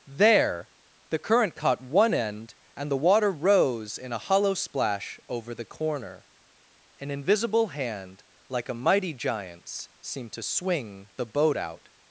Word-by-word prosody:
There! 140 - +4 0.4
the 160 - 0
current 225 -2 +2
caught 130 0 0
one 195 - +4
end 110 0 -3 0.2
and 145 +2 -6
the 140 - +1
water 200 +8 +5
rose 140 - +2
in 130 -1 -11
a 115 - -2
hollow 195 - +2
splash 105 - -2
over 120 -1 -6
the 120 0 -9
corner. 130 - -6 0.7
An 140 +1 -7
invisible 215 +10 +2
hand, 110 - -7 0.3
like 125 -2 -3
a - - -3
mighty 175 +9 +2
giant's, 95 -9 -6
seemed 120 -5 -7
to 115 - -7
swing 115 - -2
the 125 - -3
boat 145 +6 +2
out. 80 0 -7
135 Hz, 150 wpm, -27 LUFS, 110-185 Hz, 0.7 s, water